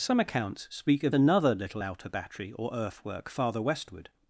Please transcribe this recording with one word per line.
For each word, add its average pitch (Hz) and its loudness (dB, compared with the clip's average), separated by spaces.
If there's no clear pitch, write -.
Some 254 2
accounts 113 -2
speak 143 2
of 147 2
another 147 6
little 101 -4
outer 95 -8
battery 98 -8
or 117 -6
earthwork 101 -8
farther 117 -2
westward. 123 -6